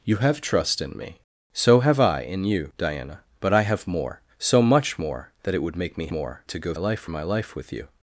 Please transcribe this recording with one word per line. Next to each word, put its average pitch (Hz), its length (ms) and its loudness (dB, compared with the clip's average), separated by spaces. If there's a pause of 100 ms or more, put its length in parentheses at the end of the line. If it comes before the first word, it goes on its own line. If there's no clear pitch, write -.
You 107 140 2
have 139 240 0
trust - 400 0
in 73 160 -8
me. - 220 -12 (340)
So 120 280 6
have 139 180 2
I 85 220 2
in 90 220 -6
you, 95 340 0
Diana; 73 440 -4 (180)
but 98 140 0
I 107 80 6
have 104 260 -2
more. 82 340 -4 (180)
So - 220 4
much 135 360 4
more, 73 340 -6 (120)
that 95 100 -2
it 85 80 0
would 80 140 -4
make 87 220 -4
me 80 120 -4
more 73 340 -6
to - 160 -10
go 82 180 -6
life 104 320 -4
my 78 140 -6
life 104 320 -4
with 67 180 -10
you. 55 140 -10 (240)